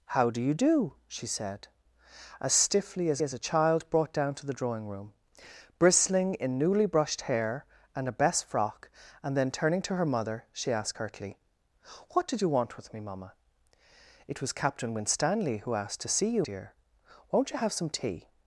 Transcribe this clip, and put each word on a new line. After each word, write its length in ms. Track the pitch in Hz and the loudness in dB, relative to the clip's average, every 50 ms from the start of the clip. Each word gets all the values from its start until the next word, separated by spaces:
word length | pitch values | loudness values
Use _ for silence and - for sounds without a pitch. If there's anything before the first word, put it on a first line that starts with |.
| _ | _
"How 240 | - - 135 123 120 | -2 2 2 2 4
do 120 | 113 120 | 2 2
you 120 | 120 135 151 | 0 0 2
do?" 400 | 156 254 302 330 302 220 143 - _ _ | 4 4 4 6 4 2 0 -4 _ _
she 200 | _ - - - | _ -12 -10 -8
said, 400 | 113 - - 110 98 101 104 - - _ _ _ _ _ _ _ - - - - - - - | -6 -6 -4 -4 -6 -8 -10 -14 -20 _ _ _ _ _ _ _ -20 -20 -20 -20 -20 -12 -6
as 120 | - 135 - | -2 2 2
stiffly 560 | - - - - 202 196 - - 185 175 160 | 2 2 4 2 0 0 0 -6 -2 0 0
as 120 | 147 131 | 0 0
as 120 | 151 135 | -2 -4
a 140 | 135 117 - | -4 -8 -6
child 420 | - - 160 156 160 160 160 - _ | 0 2 4 4 6 4 2 0 _
brought 240 | - 160 156 - | 2 2 2 2
down 220 | - 156 143 143 139 | 0 0 0 0 -2
to 120 | - - | -6 -6
the 60 | 139 | -6
drawing 340 | 131 - 131 120 117 110 107 | -4 -2 -2 -2 -2 -4 -6
room, 280 | 104 101 98 101 104 _ _ _ _ _ - - - - - - _ _ _ | -8 -8 -10 -10 -14 _ _ _ _ _ -20 -20 -20 -20 -20 -20 _ _ _
bristling 560 | 170 180 175 - - - 190 185 185 190 185 | 6 6 8 6 2 4 2 2 2 2 -2
in 240 | - - 131 127 131 | -2 -2 -2 0 2
newly 260 | 147 180 202 208 214 | 2 4 4 4 2
brushed 380 | 185 - 156 151 - - - | 4 4 2 2 2 -4 -8
hair 420 | - - 131 113 113 110 117 143 - _ _ - _ _ _ | -2 -2 0 0 0 -2 -4 -6 -8 _ _ -20 _ _ _
and 120 | 139 131 | -4 -4
a 60 | 127 | -4
best 320 | 110 - 139 165 - - - | 2 2 2 4 4 0 -4
frock, 460 | - - 123 104 104 - - - - _ - - - - - | -2 0 0 0 0 -2 -10 -20 -20 _ -20 -20 -20 -20 -8
and 140 | - 143 135 | -6 -2 0
then 140 | 139 131 131 | 2 0 0
turning 300 | - - 165 156 170 190 | 0 0 2 2 2 0
to 140 | 190 - 190 | 0 -2 -2
her 80 | 180 180 | 0 0
mother, 400 | 151 127 113 107 110 110 117 - _ | 2 2 0 0 -2 -6 -8 -10 _
she 200 | _ - - 139 | _ -6 -2 -2
asked 220 | 120 110 104 - | -2 -2 -2 -6
curtly: 460 | - - 113 101 - - 104 98 - _ _ _ _ _ _ _ _ _ _ - - - - _ | -6 -6 -6 -6 -6 -10 -12 -12 -12 _ _ _ _ _ _ _ _ _ _ -20 -20 -20 -20 _
"What 160 | - 349 359 | -2 -2 0
did 140 | - - 208 | 0 -4 -2
you 80 | 202 170 | 0 2
want 260 | 143 127 120 113 - | 2 2 0 0 -6
with 160 | - - - | -18 -16 -14
me, 80 | - 110 | -12 -10
mamma?" 340 | 107 104 95 95 95 92 - _ _ _ _ _ _ _ _ _ _ _ - - - - - _ - | -10 -10 -10 -10 -12 -16 -18 _ _ _ _ _ _ _ _ _ _ _ -20 -20 -20 -20 -20 _ -12
"It 160 | - 139 - | -10 -8 -6
was 100 | 139 117 | -6 -6
Captain 420 | - - - 143 - - 131 117 113 | -4 -2 -2 -2 -2 -2 -6 -4 -4
Winstanley 640 | 110 104 - - - 151 151 196 226 202 143 113 | -4 -2 -2 0 2 2 2 2 0 0 -2 -4
who 180 | 101 - 123 117 | -4 -4 -4 -2
asked 240 | 104 101 101 - - | -2 -4 -6 -8 -10
to 80 | - | -6
see 220 | 120 - - 233 220 | -4 0 0 0 0
you, 140 | 240 220 | 2 0
dear. 320 | 160 101 101 95 104 - _ _ _ _ _ _ _ _ - - - _ | 0 0 -4 -10 -12 -14 _ _ _ _ _ _ _ _ -20 -20 -6 _
Won't 200 | - - 269 - | 2 2 2 0
you 60 | - | -2
have 140 | - 233 208 | -2 -2 -2
some 160 | - - 175 | -2 -2 -4
tea?" 400 | 151 - - - 113 87 78 - _ _ _ _ | -4 -4 -4 -4 -4 -4 -6 -10 _ _ _ _